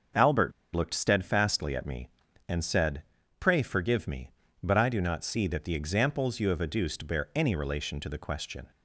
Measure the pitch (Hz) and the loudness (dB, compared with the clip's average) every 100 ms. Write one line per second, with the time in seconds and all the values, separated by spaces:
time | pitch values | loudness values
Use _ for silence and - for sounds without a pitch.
0 | _ 104 135 131 78 - _ 85 82 - | _ 4 6 6 2 -2 _ -2 0 0
1 | - 101 90 104 104 - 76 64 73 62 | 2 2 4 2 2 0 -2 -4 -4 -8
2 | 64 _ _ _ - 87 80 98 80 73 | -10 _ _ _ -4 -4 0 2 0 -2
3 | - _ _ _ - 175 117 95 90 117 | -14 _ _ _ 2 2 2 -2 0 0
4 | - 65 62 _ _ _ 87 101 123 113 | -2 -8 -10 _ _ _ 2 2 4 2
5 | 87 80 - 120 95 80 90 80 78 101 | 0 -2 -4 -2 0 -2 -4 -4 -2 0
6 | 139 143 131 113 101 82 82 113 85 - | 0 0 -4 0 0 0 -2 -2 -4 -6
7 | 76 80 71 147 156 80 71 73 - 71 | -4 -4 -2 0 0 0 -2 -4 -4 -8
8 | 73 73 - 76 - 69 - _ | -6 -8 -6 -8 -8 -12 -14 _